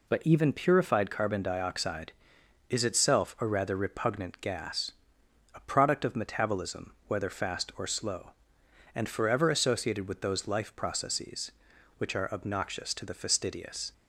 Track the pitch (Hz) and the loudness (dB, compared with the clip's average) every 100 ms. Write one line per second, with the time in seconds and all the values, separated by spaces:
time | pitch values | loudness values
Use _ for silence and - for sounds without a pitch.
0 | _ 113 156 160 156 - - 185 175 107 | _ 0 6 6 6 2 4 4 6 2
1 | 101 - 104 104 95 92 92 - 92 80 | 2 0 0 0 0 -2 -2 -2 -4 -6
2 | - - _ - _ _ _ 127 117 101 | -12 -16 _ -20 _ _ _ 0 2 2
3 | - 127 90 - 113 101 98 98 98 - | 6 4 4 -2 0 2 2 0 -2 0
4 | 120 104 90 - 104 87 80 - - _ | -2 -2 -8 -6 -6 -6 -6 -6 -6 _
5 | _ _ _ _ _ - - 135 143 143 | _ _ _ _ _ -20 0 4 4 4
6 | 123 113 104 - 110 98 85 85 85 - | 0 -2 -4 -2 0 0 -2 -10 -14 -20
7 | - 104 92 - 98 87 - - 95 - | -4 -2 -2 -2 -4 -2 -6 -6 -6 -4
8 | 107 87 - _ _ _ _ - - - | -4 -6 -12 _ _ _ _ -20 -10 -6
9 | 110 - 110 131 165 147 131 117 113 104 | -4 0 2 4 4 4 2 2 0 -2
10 | 98 92 101 95 - 104 104 - 90 - | -4 -4 -2 -2 0 -2 -4 -6 -4 -4
11 | - - - - - _ _ - - _ | -4 -6 -6 -10 -10 _ _ -20 -20 _
12 | 107 101 95 98 101 98 - - - - | -4 -2 -2 -4 -2 -2 -2 -6 -6 -8
13 | 95 87 90 - 95 87 - - - _ | -8 -8 -2 0 0 -6 -10 -10 -10 _